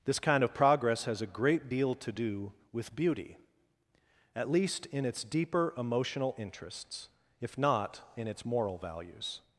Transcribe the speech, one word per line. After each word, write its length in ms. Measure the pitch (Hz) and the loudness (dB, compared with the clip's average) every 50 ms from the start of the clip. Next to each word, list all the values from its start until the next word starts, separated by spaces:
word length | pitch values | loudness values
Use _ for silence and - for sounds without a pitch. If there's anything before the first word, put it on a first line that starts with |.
| _ | _
This 140 | - 135 - | 0 -2 2
kind 240 | - 160 147 139 127 | 4 4 6 6 4
of 100 | 117 - | 2 4
progress 520 | - 139 139 147 135 120 117 113 - - | 6 8 8 8 6 4 2 2 2 0
has 160 | 131 113 98 | -4 -2 -2
a 60 | 113 | -4
great 440 | 101 90 104 120 143 160 160 143 | -6 -2 2 2 4 4 2 0
deal 280 | 127 127 131 139 131 123 | -2 0 2 2 2 0
to 180 | - - 123 | -2 -4 -6
do 420 | 104 113 117 110 101 101 101 101 - _ _ _ | -4 -2 -2 -2 -2 -4 -6 -8 -10 _ _ _
with 240 | - 113 110 - - | -6 -6 -6 -6 -4
beauty 420 | 139 160 175 147 104 78 - - - - _ _ _ _ _ _ _ _ _ _ _ _ _ _ _ _ _ _ | 0 0 0 0 0 -6 -12 -14 -20 -20 _ _ _ _ _ _ _ _ _ _ _ _ _ _ _ _ _ _
at 140 | 117 120 123 | -4 -2 2
least 340 | 151 180 196 185 - - - | 2 2 2 2 -2 -4 -8
in 180 | - - 139 135 | -6 -4 -2 -2
its 180 | 123 113 - - | -2 -2 -4 -8
deeper 500 | 107 147 160 165 165 - 175 165 - - | -2 0 0 0 2 2 2 2 2 0
emotional 580 | 127 120 120 120 120 131 - - 139 135 131 - | -2 -2 0 2 2 0 0 0 0 -2 -2 -2
interests, 680 | - 110 92 - - - 87 - - - _ - - - - _ _ _ _ _ _ | -4 -8 -10 -10 -12 -14 -12 -12 -14 -12 _ -12 -14 -14 -16 _ _ _ _ _ _
if 180 | 120 113 - | -8 -8 -2
not 440 | 127 139 147 131 107 101 - - - - - - | 0 2 4 4 2 0 -2 -8 -14 -18 -14 -10
in 100 | 117 113 | -6 -6
its 180 | 110 104 - - | -6 -6 -6 -4
moral 320 | 120 120 120 110 98 92 | -2 0 2 0 0 -2
values. 600 | 90 92 85 82 85 87 87 - - - - - - _ _ _ | -4 -8 -8 -8 -8 -10 -12 -12 -10 -10 -10 -10 -12 _ _ _